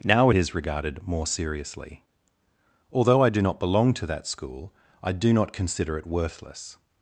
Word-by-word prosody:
Now 120 +5 +6
it 120 - +6
is 90 -4 +1
regarded 75 +1 -5
more 85 -3 -3
seriously. 75 -3 -6 0.9
Although 125 +1 +5
I 125 - +6
do 105 -1 0
not 95 -2 0
belong 105 +8 +3
to 130 - -6
that - - -7
school, 65 +1 -9 0.3
I 90 - -3
do 115 +6 +2
not 110 -2 +2
consider 90 -4 -3
it 80 - -10
worthless. 85 -1 -7
90 Hz, 170 wpm, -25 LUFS, 80-110 Hz, 0.9 s, Now